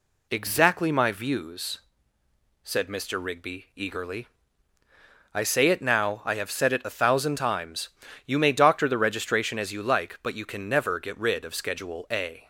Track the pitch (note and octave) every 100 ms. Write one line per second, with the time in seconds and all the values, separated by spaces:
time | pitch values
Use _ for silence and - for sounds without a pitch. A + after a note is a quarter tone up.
0 | _ _ _ A2 G#2 G2+ E3+ F3+ E3 C#3+
1 | A#2+ G2 B2 B2 D#2+ F2 - - _ _
2 | _ _ _ _ _ _ - - F#2+ G2+
3 | - G2 F2+ E2+ F2+ F#2 - - F#2+ F#2
4 | F2+ G2+ A#2+ _ _ _ _ _ _ _
5 | - _ _ G#2 G#2+ E3+ E3 F3+ C3 A2+
6 | G#2 G#2+ - G#2+ G2+ - C3+ B2+ G#2 -
7 | A#2+ C3 D3 C#3+ C3 G2 E2 E2 - _
8 | - - - C#3 D3+ C3 D3 - C#3+ B2
9 | G#2+ G#2+ - A2 A2 A2+ G2+ G2+ G#2+ B2
10 | E2+ - A#2+ G#2 G#2 G#2 G2 C#3 - F2
11 | G2 F#2+ A2+ E2+ E2 - - F2 F#2 E2
12 | - A2 F2 E2